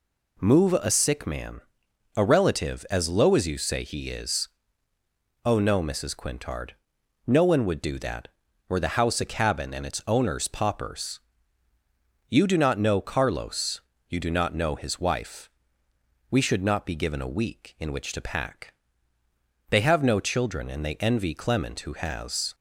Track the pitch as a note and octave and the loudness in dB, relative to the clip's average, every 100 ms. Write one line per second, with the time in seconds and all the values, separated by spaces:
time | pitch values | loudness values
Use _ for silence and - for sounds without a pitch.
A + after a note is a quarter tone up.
0 | _ _ _ _ F#2+ D3+ F#3+ F3+ - - | _ _ _ _ 6 6 6 2 0 2
1 | - D3 - C#2+ A#1 A#1 _ _ _ _ | 2 0 -4 -6 -8 -14 _ _ _ _
2 | _ - G#2 E3 F#3 - D2 B1+ - F#2+ | _ 0 4 6 4 0 -4 -6 -4 -2
3 | E2+ F2+ E3 F#3 E2+ C#2 - C2 B1 D2+ | 0 4 4 4 0 -4 -4 -4 -6 -8
4 | C2 A#1+ A1+ - - _ _ _ _ _ | -8 -8 -4 -4 -6 _ _ _ _ _
5 | _ _ _ _ A#2+ A2+ G#2 G2+ D#2 C#2+ | _ _ _ _ 0 2 4 2 0 -4
6 | C#2 - - B1 - B1 A#1+ _ _ _ | -8 -8 -8 -8 -8 -8 -10 _ _ _
7 | _ _ - C3+ F3+ D#3 G2+ D2+ D#2+ C2+ | _ _ 2 4 6 4 2 -2 -4 -4
8 | A#1+ A#1 - _ _ _ _ F#2 D#2+ - | -8 -8 -12 _ _ _ _ -2 0 2
9 | A#2+ - - - A2 F#2+ C#2 C2+ C#2 - | 0 0 -4 0 0 0 -4 -6 -8 -8
10 | - A#2 A#2 C2 - - G#2 - A#1 - | 0 2 2 -2 -6 -2 -2 -2 -10 -8
11 | - - _ _ _ _ _ _ _ _ | -10 -12 _ _ _ _ _ _ _ _
12 | _ _ _ A#2+ F#3+ F3+ C#3 G#2+ G#2+ G2+ | _ _ _ 4 4 4 2 4 2 2
13 | - - C3 D2+ A1+ - - - _ _ | 0 0 2 0 -6 -6 -6 -8 _ _
14 | _ F2 E2+ E2+ F2 D#2+ E2 C#2+ C#2 - | _ -4 0 0 0 0 -2 -2 -6 -2
15 | F2 C#2 - - - _ _ _ _ _ | -2 -2 -6 -16 -20 _ _ _ _ _
16 | _ _ _ C3 C3+ A2 G2 G#2 - D#2+ | _ _ _ 0 2 0 2 0 -2 -4
17 | D#2+ C#2+ B1+ D#2 A2+ - - _ D#2 C#2 | -2 -2 -4 -2 -4 -6 -20 _ -6 -6
18 | - - - E2 A#1 - - _ _ _ | -6 -10 -6 -6 -6 -12 -20 _ _ _
19 | _ _ _ _ _ _ _ G#2+ B2+ E3 | _ _ _ _ _ _ _ 2 4 4
20 | C3 G#2 - B2+ B2 D#2+ B1+ C#2 D2+ D2+ | 4 2 0 -2 -2 -4 -6 -4 -4 0
21 | A2 A#2+ F#2 D2 - A#2 A#1+ A1+ - C#2+ | 0 2 0 -2 0 0 -2 -8 -10 -6
22 | E2 A#1+ A#1 - - - | -6 -6 -6 -6 -6 -8